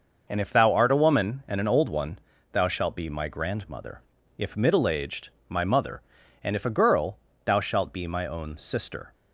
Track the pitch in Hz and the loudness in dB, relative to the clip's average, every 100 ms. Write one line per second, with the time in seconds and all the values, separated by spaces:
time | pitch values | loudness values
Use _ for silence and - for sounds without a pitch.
0 | _ _ _ 104 101 120 113 92 120 139 | _ _ _ -4 2 6 6 6 4 6
1 | 156 135 98 135 - 98 107 123 139 76 | 6 4 2 -4 -6 -2 2 2 2 -2
2 | 73 92 _ _ _ 101 92 - 90 80 | -4 -8 _ _ _ 0 0 0 -4 -4
3 | 82 76 76 80 82 104 87 60 60 - | -6 -6 -6 -4 -4 -4 -8 -12 -12 -16
4 | _ _ _ - 101 104 123 185 107 76 | _ _ _ -8 -6 2 2 4 2 0
5 | 71 - - _ _ 87 87 131 123 - | -4 -10 -14 _ _ -2 2 0 0 -12
6 | _ _ _ _ 101 104 123 110 226 113 | _ _ _ _ -6 -4 -2 2 2 2
7 | 82 107 _ _ - 104 - 104 80 92 | -2 -8 _ _ 0 0 2 -2 -2 -6
8 | 87 87 85 82 78 76 - 120 - - | -6 -4 -4 -6 -8 -6 -4 -4 -4 -8
9 | - _ _ | -14 _ _